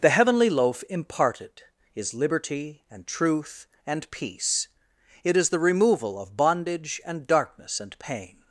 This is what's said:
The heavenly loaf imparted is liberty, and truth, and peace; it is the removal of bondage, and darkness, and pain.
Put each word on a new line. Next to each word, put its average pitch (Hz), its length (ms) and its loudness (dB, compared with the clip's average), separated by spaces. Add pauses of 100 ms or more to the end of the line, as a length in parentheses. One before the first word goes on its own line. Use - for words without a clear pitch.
The 160 80 6
heavenly 233 400 4
loaf 127 400 2
imparted 156 720 -2 (320)
is 107 220 -8
liberty, 151 760 -4
and 98 160 -18
truth, 156 640 -2 (180)
and 151 240 -6
peace; - 580 -6 (560)
it 175 140 2
is 175 120 2
the 175 100 0
removal 175 600 2
of 98 160 -14
bondage, 165 720 0
and 165 220 -10
darkness, - 520 0
and 101 200 -12
pain. 104 380 -10 (140)